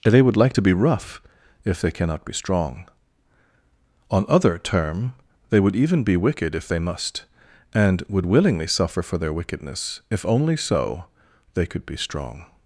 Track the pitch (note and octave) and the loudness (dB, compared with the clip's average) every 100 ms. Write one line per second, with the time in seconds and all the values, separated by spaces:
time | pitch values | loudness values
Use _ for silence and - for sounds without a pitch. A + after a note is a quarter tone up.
0 | - B2 C3 G#2+ A#2 B2+ G2 F2+ C#3 B2 | 8 8 6 6 4 4 4 4 2 0
1 | - - _ _ _ _ - F2 F2 - | -6 -18 _ _ _ _ -6 -2 -2 -2
2 | E2 D#2 - - - F2+ D2+ C2 - _ | -4 -4 -8 -10 -2 -2 -2 -8 -20 _
3 | _ _ _ _ _ _ _ _ _ _ | _ _ _ _ _ _ _ _ _ _
4 | _ G2 G2+ D#3+ C3 E2+ - F#2+ D#2 E2+ | _ -2 2 2 2 0 -2 -2 0 -4
5 | B2 - _ _ _ G#2 G2 F#2+ D3+ F3 | -6 -8 _ _ _ 4 4 2 2 2
6 | G#2+ F2+ A2 - E2 D#2+ - E2+ E2+ E2+ | 2 2 0 -2 -6 -6 -4 -4 -4 -6
7 | - - - _ _ _ _ A2 G2+ F2+ | -10 -12 -18 _ _ _ _ 0 2 2
8 | - G2 F2 A#2+ G3 E2+ E2 - F2 - | 0 -2 2 2 4 0 -2 -2 -2 -2
9 | - F2 D#2+ D#2+ E2+ D2+ D2+ - - - | -4 -4 -4 -6 -8 -10 -10 -10 -12 -14
10 | _ A2 - A#2 D#3+ D#3 - F2 G#1+ D2 | _ -4 0 0 0 -2 0 -2 -2 -6
11 | - _ _ _ _ - E2 - - D#2 | -14 _ _ _ _ -4 -4 -4 -10 -10
12 | - D2 B1+ B1+ E2+ _ | -8 -8 -10 -14 -20 _